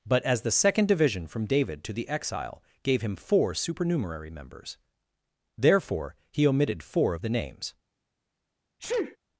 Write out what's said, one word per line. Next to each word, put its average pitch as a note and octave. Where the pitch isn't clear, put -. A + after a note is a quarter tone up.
But B2
as B2+
the A2+
second G3+
division C3+
from A2
David G2+
to G#2
the A2+
exile F#2
gave C3
him G#2+
four B2+
supernumerary G#2
members, C#2+
therefore A2
he D3
omitted C3+
four A#2+
of E2
the G#2+
names. F2+